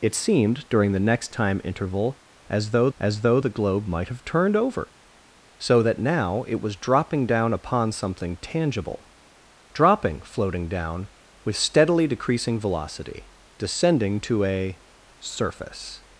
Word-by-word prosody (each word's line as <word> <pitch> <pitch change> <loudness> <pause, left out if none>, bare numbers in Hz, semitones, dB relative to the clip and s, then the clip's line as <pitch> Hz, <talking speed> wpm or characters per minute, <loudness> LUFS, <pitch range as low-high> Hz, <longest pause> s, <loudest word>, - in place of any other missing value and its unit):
It - - +1
seemed, 120 +8 +2
during 105 -4 +3
the 95 - 0
next 115 +5 +1
time 100 -6 -1
interval, 100 +7 -4 0.3
as 105 +1 -2
though 120 +3 +4
as 105 +1 -1
though 120 +2 +5
the 135 -1 +1
globe 100 -2 -1
might 90 +2 -4
have 125 0 -11
turned 185 +5 +2
over, 240 +3 -2 0.7
so 120 -1 +5
that 115 0 +1
now 145 -4 0
it 115 -2 -3
was 105 -2 -5
dropping 135 - +2
down 115 -1 +2
upon 110 +2 -1
something 90 -4 -5
tangible. 145 - -5 0.6
Dropping - - +4
floating 90 -3 -3
down 85 +1 -6 0.4
with - - -2
steadily 165 +1 +5
decreasing 120 -4 -1
velocity, 85 -8 -6 0.3
descending 110 - +2
to 110 -1 -1
a 95 -2 -2 0.4
Surface. - - -7
110 Hz, 140 wpm, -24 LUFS, 95-125 Hz, 0.7 s, though